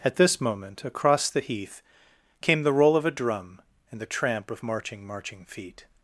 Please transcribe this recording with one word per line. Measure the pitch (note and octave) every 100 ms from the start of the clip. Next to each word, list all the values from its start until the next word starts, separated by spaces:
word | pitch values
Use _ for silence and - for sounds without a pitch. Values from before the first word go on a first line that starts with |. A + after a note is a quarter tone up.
At | E3
this | - F3+ -
moment | B2 G2+ F#2+ G2+
across | C3 - D3 C#3+ -
the | C#3+
heath | - A2 G2 - _ _ _ _ _ _
came | - D#3
the | D3
roll | C#3 D3+
of | D#3
a | D#3+
drum | C3+ A#2+ G#2 F2+ F#2 _ _ _
and | A2+
the | A2
tramp | - C3 A2 -
of | A2+
marching | A#2 A2 - G#2 G2+
marching | G2+ - G2
feet. | F2+ - F2+ - - _